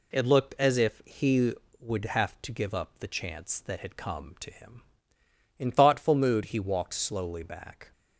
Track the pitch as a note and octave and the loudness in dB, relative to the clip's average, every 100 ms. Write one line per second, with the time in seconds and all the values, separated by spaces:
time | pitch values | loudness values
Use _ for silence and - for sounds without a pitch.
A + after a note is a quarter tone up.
0 | _ C3 B2 C#3 - - C#3 B2 A2 - | _ -2 4 4 4 0 2 4 2 0
1 | - - C#3 C3 B2 - _ _ A#2 A2 | -20 -2 2 4 2 -2 _ _ -6 -4
2 | G#2+ A#2 G2+ - - A2+ G2+ F#2+ D#2 _ | -2 -2 -2 -4 -12 -6 -4 -4 -6 _
3 | G2 - E2+ D#2+ E2+ - - F#2 - - | -10 -8 -8 -10 -10 -10 -8 -10 -10 -10
4 | G#2 D#2 D2 - - - G#2 A#2+ - _ | -8 -8 -10 -16 -16 -16 -20 -20 -20 _
5 | _ _ _ _ _ _ B2+ - C#3+ C#3+ | _ _ _ _ _ _ 0 6 6 6
6 | - C#3+ C3+ A2 - A#2 F#2+ F#2+ E2+ - | 2 4 4 2 0 -4 -2 -2 -2 -6
7 | - G2+ F2+ E2+ E2 E2 - - - _ | -4 -4 -4 -8 -10 -14 -14 -18 -20 _
8 | _ | _